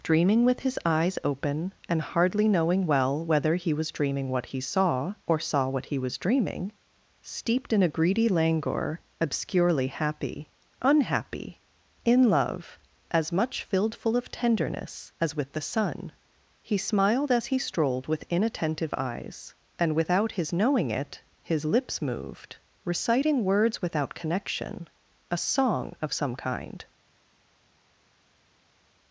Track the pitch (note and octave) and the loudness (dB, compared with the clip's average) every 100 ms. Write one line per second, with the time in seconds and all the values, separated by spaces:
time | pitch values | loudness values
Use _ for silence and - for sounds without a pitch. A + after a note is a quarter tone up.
0 | - D#3+ F3+ A3+ A#3+ B3 C4+ C4 E3+ D#3 | 4 4 6 4 4 2 -2 -2 0 2
1 | F3 - D3 C3+ D3 C#3+ F3+ _ - E3 | 0 0 -2 -2 -2 -2 -4 _ -4 -2
2 | - E3+ F3+ G#3 G#3+ F#3+ E3 F#3 F3 C#3 | 0 2 2 2 2 2 2 2 2 2
3 | C3 D3 E3 D3+ D3+ F3+ F3 D3+ D#3+ - | 2 0 0 2 2 0 0 -2 -4 -2
4 | C#3+ C#3 C3+ B2+ - C3 - F#3+ F#3+ B2+ | -2 0 -2 -4 -4 -6 -2 0 2 0
5 | D#3 G#3 - D#3 - D3 C3 C3 - C#3 | -2 -6 -2 -2 2 0 0 -2 -2 -2
6 | B2+ - F3 C4+ G3+ - F#3+ _ _ _ | -2 -4 0 0 0 -2 -8 _ _ _
7 | _ _ - - - B3 - G#3+ F3 E3 | _ _ -16 -8 -2 -2 0 2 2 2
8 | E3+ G3 A3+ F3 D#3+ D#3+ C#3+ - C#3+ F3 | 2 2 2 4 2 2 0 -2 -2 -6
9 | _ _ D#3 - - F3+ F3 D#3 C3 - | _ _ -4 -4 -2 2 2 2 -2 -2
10 | D3+ - C3+ - D3+ _ _ _ B3+ D4+ | -4 -2 -6 -6 -12 _ _ _ 2 4
11 | F3 B2 - - - - _ _ _ _ | 4 -2 -2 -8 -8 -14 _ _ _ _
12 | - B3+ B3 D#3 B2 - - - _ _ | 2 4 6 4 2 -4 -10 -20 _ _
13 | _ E3 D#3 E3+ B3+ - - F#3 A3 - | _ -2 0 0 0 -4 -2 0 0 -2
14 | A3+ A#3+ - - A#3+ A3 C3 - - - | -2 -2 -4 -2 0 2 0 -4 -8 -12
15 | - _ D#3+ D3 C3+ D#3 - A3 G3 - | -18 _ -2 -2 -4 -4 -2 -2 -2 -4
16 | D#3 - _ _ _ _ - G3+ - G3+ | -10 -14 _ _ _ _ -2 -2 0 2
17 | G3 B3 C#4+ A#3+ - C4 - - C#3+ B2+ | 4 2 2 0 0 -4 -2 0 0 0
18 | C3 D#3 - E3+ A3 - D#3 D#3 D#3 - | -2 -4 0 0 0 0 -2 -2 -2 -2
19 | C3 A#2+ - - - _ _ - E3 D#3 | -4 -6 -10 -12 -18 _ _ -2 0 2
20 | D#3+ F3+ A3 - D#3 E3+ A#3 C#4 C3 G#2 | 2 2 2 -2 -2 2 2 2 2 -2
21 | D3 - _ _ - D#3 D3+ A3 C4 - | -4 -10 _ _ -2 0 2 0 0 -4
22 | C#3 G#2+ C#2 - - - _ _ - F3 | -4 -4 -6 -12 -18 -20 _ _ -6 -2
23 | - B3 D4+ C#4+ F#3+ G3 A3+ - E3+ D#3 | 0 2 2 2 2 2 2 0 -2 -2
24 | C#3+ - D#3 F#3 - - - - E3 _ | -2 -4 -2 -2 -4 -6 -6 -8 -12 _
25 | _ _ _ F3 - - C4 C#3 B2 - | _ _ _ -6 -2 0 2 0 -4 -6
26 | D3 - C#3 B2+ B2+ G2+ - - - _ | -6 -2 -4 -2 -6 -6 -8 -14 -16 _
27 | _ _ _ _ _ _ _ _ _ _ | _ _ _ _ _ _ _ _ _ _
28 | _ _ _ _ _ _ _ _ _ _ | _ _ _ _ _ _ _ _ _ _
29 | _ | _